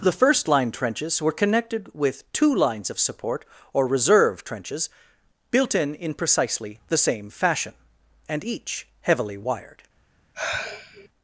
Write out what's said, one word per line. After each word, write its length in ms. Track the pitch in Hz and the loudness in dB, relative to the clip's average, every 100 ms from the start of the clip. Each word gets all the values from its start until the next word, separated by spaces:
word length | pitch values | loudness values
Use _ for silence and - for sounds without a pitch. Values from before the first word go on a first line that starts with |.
The 100 | 185 | 0
first 360 | 170 269 294 - | 4 4 4 4
line 240 | 143 123 | 2 2
trenches 500 | - 123 107 160 - | -2 -4 -2 -6 -2
were 100 | 156 | -2
connected 600 | 151 202 220 233 220 190 | 2 2 2 -2 -8 -8
with 320 | 156 143 - - | -2 -2 -2 -10
two 220 | - 302 | 2 2
lines 340 | 233 139 110 - | 4 2 0 -8
of 100 | 113 | -4
support 460 | - - 107 127 - - - | -4 -4 -6 -6 -8 -20 -4
or 140 | 143 | 0
reserve 580 | 131 131 139 208 135 92 | 2 2 6 6 6 0
trenches 460 | - 110 - 151 - _ _ _ _ _ _ | -10 -10 -8 -8 -8 _ _ _ _ _ _
built 240 | 247 269 | 0 2
in 180 | 185 143 | 0 -2
in 220 | 151 170 | -4 -8
precisely 640 | 151 160 - 127 - 107 107 _ | -4 0 0 0 -2 -8 -14 _
the 80 | 160 | 0
same 320 | - 113 104 | 0 -2 -8
fashion, 460 | - 175 151 104 _ _ _ _ _ - | -2 0 0 -6 _ _ _ _ _ -8
and 160 | 151 | -6
each 440 | 202 208 - - - _ | -6 -8 -8 -12 -12 _
heavily 340 | - 135 107 101 | 0 0 0 -6
wired. 460 | 127 110 - - _ _ _ _ _ - - - - - - - 98 _ | -6 -6 -8 -20 _ _ _ _ _ -10 -6 -6 -8 -14 -18 -20 -20 _